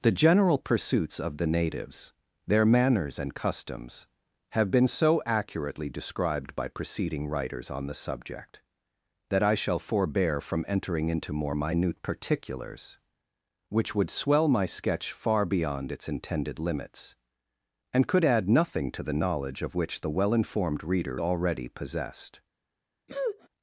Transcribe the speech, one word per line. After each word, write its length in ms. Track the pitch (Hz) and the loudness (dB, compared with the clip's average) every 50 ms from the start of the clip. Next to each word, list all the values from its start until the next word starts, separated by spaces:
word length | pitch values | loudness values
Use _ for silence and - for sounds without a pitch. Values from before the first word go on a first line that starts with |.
| - | 4
The 80 | 117 | 4
general 460 | 98 - 151 160 175 202 202 185 156 | 4 6 6 6 6 6 6 4 4
pursuits 600 | - _ - 123 107 - - - 113 80 - - - | 2 _ 2 2 2 2 2 2 2 2 0 -4 -4
of 180 | 73 82 73 | -4 -4 0
the 80 | 73 85 | 0 2
natives, 640 | 80 80 85 85 82 - 65 53 62 - - - - _ _ _ _ _ _ _ | 2 4 2 2 0 0 -4 -8 -8 -10 -12 -12 -14 _ _ _ _ _ _ _
their 180 | - 101 110 110 | 2 4 4 6
manners 540 | 110 120 123 123 135 131 101 78 71 - - | 6 6 6 6 4 4 2 0 -2 -4 -4
and 160 | 71 69 - | -6 -6 -6
customs, 720 | - - 98 - - - - 64 58 60 60 - - - _ _ _ _ _ _ _ _ _ | -2 -4 -2 -4 -4 -8 -8 -8 -10 -10 -12 -14 -16 -18 _ _ _ _ _ _ _ _ _
have 220 | - 113 110 95 | 0 0 2 4
been 160 | 107 123 123 | 6 6 6
so 340 | 131 - - 160 156 165 165 - | 4 4 4 4 4 4 2 0
accurately 640 | 113 113 107 101 - - 85 73 71 - - 76 71 | 0 0 0 -2 -2 -4 -4 -4 -4 -4 -4 -6 -4
described 680 | 71 76 - - - - 90 82 76 73 67 - - | -4 -6 -8 -6 -2 -2 0 0 0 -2 -4 -6 -6
by 140 | - 64 - | -6 -6 -6
preceding 580 | _ - - - - - 95 87 80 71 76 | _ -8 -8 -6 -4 -4 -2 -2 -2 -4 -4
writers 420 | 73 76 71 67 64 - 64 60 - | -2 -2 -2 -2 -4 -6 -8 -8 -6
on 160 | 69 67 69 | -6 -6 -4
the 80 | 69 71 | -6 -6
subject, 720 | - - - 69 64 - - 62 60 58 _ - - _ _ _ _ _ _ _ _ _ _ _ _ _ _ | -6 -6 -6 -6 -6 -8 -12 -12 -12 -12 _ -20 -20 _ _ _ _ _ _ _ _ _ _ _ _ _ _
that 140 | 98 95 104 | 0 2 4
I 100 | 104 110 | 2 2
shall 240 | - - - 90 | 2 0 0 -2
forbear 640 | 82 - - 110 104 95 80 69 101 92 82 76 71 | -2 -2 0 0 2 2 2 2 2 2 2 0 -2
from 240 | - - - 82 78 | -2 -2 -2 -2 -2
entering 420 | - 101 98 - - 87 78 78 82 | 0 -2 -2 0 0 -2 0 0 0
into 240 | 82 80 - - 78 | 0 -2 -2 -4 -4
more 200 | 73 76 71 | -2 -2 -2
minute 500 | 73 73 73 80 82 87 90 90 82 _ | -2 -2 -2 0 2 2 2 2 0 _
particulars, 960 | - - 82 _ - - 156 - - - 67 64 58 53 52 - - - - _ _ _ _ _ _ _ _ _ _ _ _ _ _ | -6 -6 -6 _ -2 -2 -2 -2 -2 -10 -8 -8 -8 -10 -12 -14 -16 -18 -18 _ _ _ _ _ _ _ _ _ _ _ _ _ _
which 260 | _ 104 110 107 - - | _ 0 0 0 2 0
would 160 | 104 95 85 | 0 0 2
swell 380 | - - - 139 143 151 160 | 0 -2 2 2 2 4 4
my 180 | 151 127 107 95 | 4 4 2 2
sketch 460 | 90 - - - 107 85 - - - | 0 -2 -2 -2 -2 -2 -2 -4 -10
far 320 | - - - 117 110 107 104 | -12 -4 -2 0 2 2 2
beyond 480 | 85 98 90 82 73 71 69 67 64 | 2 2 2 2 0 -2 -4 -4 -6
its 160 | 71 - - | -8 -6 -4
intended 520 | - 73 69 - - 85 78 71 73 67 73 | -4 -4 -4 -4 -2 -2 -2 -2 -2 -4 -4
limits, 540 | 80 87 80 71 55 - - - - - - _ _ _ _ _ _ _ _ _ _ _ _ _ _ _ | -2 -2 -2 -2 -6 -8 -12 -14 -14 -14 -16 _ _ _ _ _ _ _ _ _ _ _ _ _ _ _
and 160 | - 127 131 | 0 0 2
could 160 | - - 180 160 | 4 2 4 4
add 240 | 143 123 113 92 | 4 4 2 4
nothing 440 | 95 113 147 170 - - 82 71 64 | 4 4 4 4 2 -2 -2 -2 -2
to 120 | - - 76 | -4 -4 -4
the 100 | 67 71 | -2 0
knowledge 480 | 76 90 92 82 73 69 67 71 - | 0 0 0 0 -2 -4 -6 -6 -6
of 140 | 82 73 - | -6 -4 -2
which 240 | 87 85 - - - | -2 -2 -2 -4 -6
the 100 | - 80 | -4 -2
well 240 | 76 90 98 104 117 | 0 0 0 2 2
informed 480 | 117 107 - - 110 92 82 76 73 | 0 0 0 0 0 0 0 0 -2
reader 400 | - 80 92 92 - - 64 76 | -2 0 0 0 0 -2 -4 -2
already 500 | 85 87 90 85 87 87 82 - 62 60 | -2 -2 0 0 0 0 -2 -2 -6 -10
possessed. 720 | _ - 76 65 76 82 67 57 - - - - - - _ _ _ _ _ _ _ _ _ _ _ _ _ _ - 554 554 466 392 - - _ _ _ | _ -10 -10 -6 -4 -6 -6 -6 -10 -14 -16 -16 -16 -20 _ _ _ _ _ _ _ _ _ _ _ _ _ _ -6 -4 -4 -4 -4 -6 -18 _ _ _